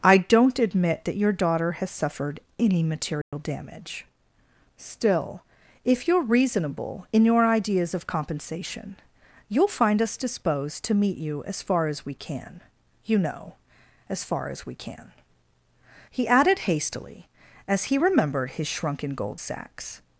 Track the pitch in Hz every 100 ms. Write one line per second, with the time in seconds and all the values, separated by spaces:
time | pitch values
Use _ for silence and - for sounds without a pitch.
0 | 185 196 180 226 254 254 220 190 175 160
1 | - 196 208 190 175 165 165 165 185 -
2 | 147 - 143 156 _ - 233 175 160 156
3 | - 151 - 147 151 139 - 160 165 -
4 | - _ _ _ _ _ _ _ - -
5 | 208 170 - - _ _ _ _ - 247
6 | - 359 240 240 262 196 151 147 117 139
7 | - 220 226 233 226 220 208 190 170 175
8 | - 160 151 156 - 165 175 - 190 196
9 | _ _ _ - _ 208 403 - 220 214
10 | 226 - 247 - 175 143 147 - - 202
11 | 202 - 151 147 - 196 - 175 156 147
12 | - 143 - 143 - 170 - _ _ _
13 | - 214 165 - - - _ _ _ _
14 | _ 190 - 147 139 131 - 127 - -
15 | 120 _ _ _ _ _ _ _ _ -
16 | - - 240 247 339 381 - 156 - -
17 | - - - _ - - - 196 - 277
18 | 349 349 151 139 127 - - - 156 151
19 | 143 135 104 110 - - - - - -
20 | _